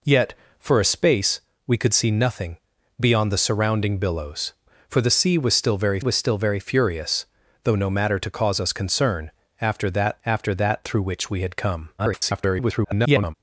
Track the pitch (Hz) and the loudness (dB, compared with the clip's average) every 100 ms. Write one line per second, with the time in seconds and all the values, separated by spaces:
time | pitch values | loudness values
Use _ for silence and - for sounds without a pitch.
0 | - 135 110 - _ _ - 123 98 - | 4 4 4 -6 _ _ 2 2 2 2
1 | 175 113 - - _ _ - 120 117 - | 2 2 0 -6 _ _ -2 0 2 2
2 | 117 107 123 - 87 85 _ _ _ - | 0 2 0 -2 -10 -12 _ _ _ -2
3 | 120 113 107 98 - 107 107 110 104 98 | 2 4 2 0 0 0 0 0 0 0
4 | 95 82 73 73 - _ _ _ _ 135 | -2 -2 -6 -10 -10 _ _ _ _ 0
5 | 120 - 185 175 127 - 127 101 101 98 | 2 2 2 2 2 0 0 0 0 0
6 | 127 - - 104 107 101 - 131 113 82 | -2 -2 -2 0 0 -2 0 0 0 -2
7 | 78 - - _ _ _ - 104 98 98 | -6 -6 -8 _ _ _ 0 0 0 0
8 | 104 98 101 - 107 98 92 - 98 - | 0 0 -4 -2 -2 0 -4 -4 -4 0
9 | 135 87 78 _ _ _ 110 - 101 95 | 0 -2 -8 _ _ _ -4 -2 -2 0
10 | 104 - - 110 - 95 104 110 - 110 | -2 -2 -4 -2 -2 0 0 -2 -2 -2
11 | 95 90 - 98 92 - 104 85 80 - | -2 -4 -4 -4 -4 -4 -4 -4 -10 -4
12 | 107 95 - 98 98 92 120 - 104 101 | -2 -2 -4 -2 0 0 0 0 -2 0
13 | 123 139 90 76 | 4 2 2 -4